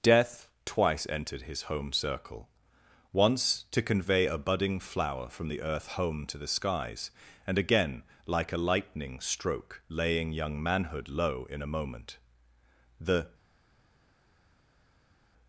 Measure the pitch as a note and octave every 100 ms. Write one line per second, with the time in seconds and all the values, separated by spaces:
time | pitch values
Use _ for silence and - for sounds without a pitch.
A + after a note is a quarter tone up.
0 | A#2 A#2 B2 - - _ - - F#2 D2+
1 | - D2+ D2 C#2 C#2 C#2+ - D2+ C#2+ -
2 | D2+ B1+ - A1+ - _ _ _ _ -
3 | _ F#2+ G#2 B2+ - - - - - G2+
4 | E2+ F#2 F2 D#2 C#2+ F#2 G2 F#2+ - F#2
5 | D2+ C2+ B1 - D#2+ C#2+ D#2 D2+ - -
6 | F2+ D2+ D2 D2 D2+ - G2+ F2 A#1 A1+
7 | - - - - - F#2+ F#2 A2+ D#2 B1
8 | - - - E2+ E2 F2 F2 F#2+ - D#2+
9 | C#2 B1+ - - F#2 C2+ - - _ D#2+
10 | E2 E2 D#2+ D#2 D#2 D2+ E2 F#2+ D#2+ D2+
11 | - C#2+ E2 B1+ B1+ C#2+ C#2+ D#2 C#2+ A#1
12 | A1+ - _ _ _ _ _ _ _ _
13 | E2 F2+ - - _ _ _ _ _ _
14 | _ _ _ _ _ _ _ _ _ _
15 | _ _ _ _